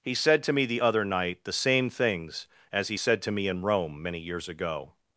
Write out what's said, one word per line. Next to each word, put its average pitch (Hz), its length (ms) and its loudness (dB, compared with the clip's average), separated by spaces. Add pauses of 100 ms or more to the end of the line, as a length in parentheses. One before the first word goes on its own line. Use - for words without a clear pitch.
He 127 140 -4
said 156 280 4
to 151 100 0
me 139 120 2
the 117 160 0
other 110 240 4
night 90 400 -2
the 98 80 -6
same 131 380 2
things 90 560 -2 (260)
as 101 160 -2
he 107 80 -4
said 110 300 2
to 107 80 -2
me 101 160 -2
in 92 140 -2
Rome 85 400 0
many 85 180 -6
years 85 280 -8
ago. 80 460 -6 (220)